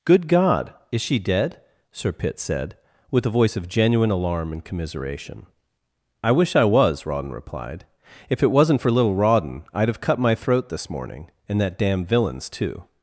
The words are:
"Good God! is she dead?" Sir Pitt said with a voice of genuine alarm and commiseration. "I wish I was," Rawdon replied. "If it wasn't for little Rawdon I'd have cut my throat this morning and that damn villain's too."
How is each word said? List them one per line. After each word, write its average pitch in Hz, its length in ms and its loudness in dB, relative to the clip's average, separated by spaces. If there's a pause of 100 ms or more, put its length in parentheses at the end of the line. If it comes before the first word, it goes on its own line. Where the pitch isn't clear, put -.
"Good 175 220 4
God! 165 460 2 (180)
is 117 100 -2
she 131 180 -2
dead?" 98 420 0 (300)
Sir - 220 -4
Pitt - 260 -6
said 73 380 -6 (340)
with 127 140 0
a 110 60 -2
voice 113 260 2
of 90 100 -6
genuine 113 440 2
alarm 87 420 -2
and 80 120 -10
commiseration. 76 840 -8 (760)
"I 110 80 2
wish 170 240 2
I 135 100 6
was," 104 400 2
Rawdon 69 260 -6
replied. 62 540 -12 (440)
"If 131 140 0
it 120 80 4
wasn't 147 300 4
for 123 100 0
little 117 240 2
Rawdon 92 580 2
I'd 110 160 0
have 110 120 -6
cut 131 180 0
my 117 160 2
throat 123 340 -2
this - 200 -8
morning 65 420 -10 (160)
and 104 140 0
that 92 180 -2
damn 98 260 0
villain's 90 440 -2
too." - 360 -8 (180)